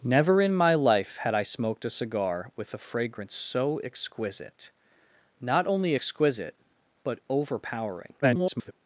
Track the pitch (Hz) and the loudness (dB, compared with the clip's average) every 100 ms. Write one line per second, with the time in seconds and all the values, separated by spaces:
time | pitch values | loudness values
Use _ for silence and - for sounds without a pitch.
0 | 127 131 156 190 196 185 170 160 135 107 | 4 4 6 4 4 4 4 6 6 4
1 | 95 - 117 107 104 - 113 110 117 - | 2 -4 -2 0 -2 -2 -2 -2 -6 -6
2 | 117 110 95 87 90 - 104 - - 120 | -4 -2 -2 -2 -8 -12 -10 -10 -8 -4
3 | 117 117 101 - - 127 139 151 120 - | -4 -6 -10 -10 -6 -2 -2 -2 -6 -8
4 | - - 107 - - - - _ _ _ | -10 -6 -6 -6 -14 -14 -18 _ _ _
5 | _ _ _ _ 123 151 180 196 180 135 | _ _ _ _ 0 0 2 0 2 0
6 | - - 151 117 82 _ _ _ _ _ | -2 2 2 2 -8 _ _ _ _ _
7 | 135 117 _ 135 143 117 - 117 110 90 | -8 -8 _ -2 0 -6 -6 -6 -6 -8
8 | - - 131 123 180 - - _ | -12 0 2 2 0 -2 -10 _